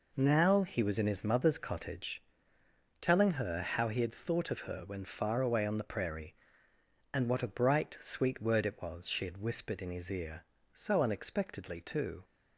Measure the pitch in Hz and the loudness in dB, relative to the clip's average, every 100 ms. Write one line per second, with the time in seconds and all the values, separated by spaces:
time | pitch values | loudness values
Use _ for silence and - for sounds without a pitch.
0 | _ - 135 151 175 202 180 - 104 104 | _ 2 4 6 6 4 2 0 2 2
1 | 104 98 107 123 156 147 - 87 - 82 | 2 2 2 4 4 2 -4 -6 -6 -8
2 | - - _ _ _ _ _ _ _ _ | -8 -10 _ _ _ _ _ _ _ _
3 | - 180 202 139 101 85 92 - 117 113 | 2 6 6 2 -2 -2 -2 -2 0 0
4 | 117 - - 170 - 120 - 90 87 98 | -2 -2 -2 -2 0 -4 -4 -8 -6 -8
5 | 95 - 107 120 127 117 104 107 - - | -8 -2 0 2 2 2 2 -2 -2 -4
6 | 87 80 78 _ _ _ _ _ _ _ | -2 -4 -10 _ _ _ _ _ _ _
7 | _ 135 120 123 113 - 123 147 - - | _ -2 0 0 -2 2 4 4 0 -8
8 | - - 131 - 110 110 104 - 85 85 | -6 0 0 0 2 2 2 -4 -8 -8
9 | - - 92 90 110 - - 95 90 90 | -6 -4 -4 -4 -4 -4 -4 -6 -4 -6
10 | 90 95 80 80 _ _ _ - - 196 | -4 -4 -4 -10 _ _ _ -10 0 2
11 | 123 101 - - 190 - - 87 - 156 | 2 0 -2 -4 -4 -8 -8 -10 -4 -4
12 | 107 82 - _ _ | -4 -6 -14 _ _